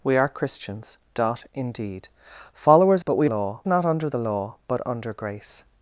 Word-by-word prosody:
We 130 -1 +3
are 135 +2 +4
Christians 110 -7 -5 0.2
dot 115 0 -1
indeed, 115 -8 -7 0.5
followers 180 +5 +7
but - - +1
we 150 - +4
law 105 -5 -1
not 180 -2 +2
under 160 -2 0
the 125 - -3
law, 105 -1 -4
but 125 -2 -2
under 115 -2 -5
grace. 105 -1 -8
120 Hz, 165 wpm, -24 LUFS, 105-150 Hz, 0.5 s, followers